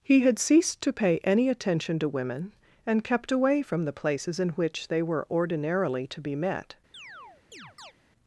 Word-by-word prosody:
He 270 -1 +7
had 255 -3 +4
ceased 325 +4 +4
to 285 -3 0
pay 190 -8 +2
any 210 +7 +4
attention 175 -9 -1
to 155 -1 -1
women, 135 - -6 0.3
and 220 -1 +2
kept 240 +2 -2
away 265 +2 +3
from 170 - -3
the 145 - -3
places 155 +4 -3
in 180 -1 0
which 160 -1 -3
they 165 0 0
were 165 -4 -3
ordinarily 170 -4 -1
to 160 - -11
be 145 -1 -6
met. 185 +6 -4
175 Hz, 165 wpm, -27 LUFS, 155-235 Hz, 0.3 s, He